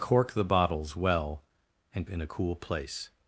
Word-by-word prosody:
Cork 125 +1 +4
the 105 - +2
bottles 85 -5 +2
well 80 -5 +1 0.5
and 90 - -4
in 90 -3 -5
a 80 - -5
cool 85 +2 -3
place. 85 -5 -5
85 Hz, 165 wpm, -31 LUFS, 75-95 Hz, 0.5 s, Cork